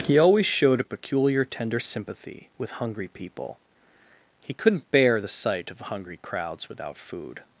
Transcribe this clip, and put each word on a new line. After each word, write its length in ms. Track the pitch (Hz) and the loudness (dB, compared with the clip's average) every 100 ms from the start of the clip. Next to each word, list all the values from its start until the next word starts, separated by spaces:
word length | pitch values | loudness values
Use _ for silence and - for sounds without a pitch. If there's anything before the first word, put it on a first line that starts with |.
| - | 4
He 100 | 143 | 6
always 280 | 170 208 | 8 6
showed 340 | 190 - 139 127 | 2 4 4 4
a 40 | |
peculiar 600 | - 104 - 139 139 135 | -2 -8 -2 0 2 2
tender 340 | 131 - 113 117 | -2 -4 -4 0
sympathy 680 | - 120 98 - - - - _ | 0 -2 -8 -12 -12 -16 -20 _
with 140 | 110 | -10
hungry 360 | - 117 107 92 | -6 -6 -6 -10
people. 500 | - 90 - 64 - _ _ _ _ _ _ _ _ | -10 -12 -10 -10 -12 _ _ _ _ _ _ _ _
He 120 | - | -14
couldn't 380 | 135 220 185 _ | 2 2 2 _
bear 300 | 139 127 113 | 4 6 4
the 60 | 98 | -2
sight 420 | - 113 95 85 | -4 -2 -2 -6
of 100 | 95 | -14
hungry 380 | - 104 90 85 | -10 -8 -10 -14
crowds 460 | - 95 85 82 - | -8 -6 -6 -8 -12
without 300 | 80 78 73 | -10 -10 -12
food. 440 | - 90 73 - - _ | -12 -12 -12 -14 -20 _